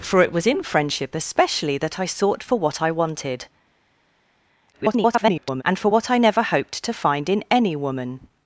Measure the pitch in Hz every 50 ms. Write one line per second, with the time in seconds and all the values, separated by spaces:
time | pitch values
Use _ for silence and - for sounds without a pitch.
0 | - - - 185 180 - - 170 165 220 - 190 180 - - 156 147 147 - -
1 | 143 - - 160 - - - - 359 - - - 170 147 139 139 151 156 - -
2 | 185 175 - - 202 196 214 - - - 254 220 170 151 - - 156 160 165 165
3 | 170 160 156 - - 139 127 123 - _ _ _ _ _ _ _ _ _ _ _
4 | _ _ _ _ _ _ _ _ _ _ _ _ _ _ _ _ - 214 208 240
5 | 208 233 - 233 196 220 180 151 _ - 131 131 - - 185 - - 208 208 226
6 | - - 247 240 240 214 196 233 226 - 170 143 135 _ - - - - 226 -
7 | - 151 143 143 147 160 196 208 - _ 240 247 233 190 156 143 143 139 131 131
8 | 127 123 127 131 - _ _ _ _